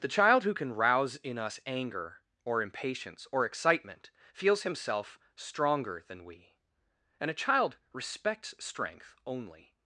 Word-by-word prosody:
The 210 - +2
child 245 +4 +9
who 210 0 +1
can 135 -8 -4
rouse 125 +4 +4
in 130 -5 -8
us 110 -1 -5
anger, 130 -3 -5 0.2
or 115 -2 +1
impatience, 130 +5 -7
or - - +3
excitement, - - +1 0.2
feels 200 +2 +3
himself 120 - -4 0.2
stronger 145 - -1
than 90 -2 -14
we, 85 0 -20 0.6
and - - -1
a - - -3
child - - +3 0.2
respects 220 - -4
strength 415 - -7
only. 115 -11 -10
130 Hz, 140 wpm, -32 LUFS, -, 0.6 s, child